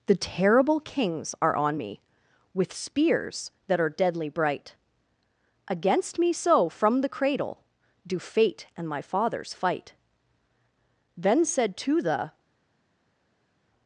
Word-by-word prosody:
"The 205 - +6
terrible 235 - +4
Kings 195 - -3
are 160 0 +3
on 150 +1 0
me, 105 -8 -9 0.5
With 185 -2 -1
spears 300 +3 -1 0.2
that 180 -3 +2
are 160 - +3
deadly 170 -1 -1
bright, 150 -2 -2 0.9
Against 195 - 0
me 345 0 +3
so 315 - +4
from 215 +9 +2
the 275 - 0
cradle 275 -1 -2 0.4
Do 180 0 -4
fate 220 +6 0
and 170 -1 -7
my 145 -3 -5
fathers 215 - -3
fight." - - -3 1.2
Then 335 +1 +4
said 245 - 0
to 300 +5 +1
the - - -2
195 Hz, 120 wpm, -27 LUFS, -, 1.2 s, The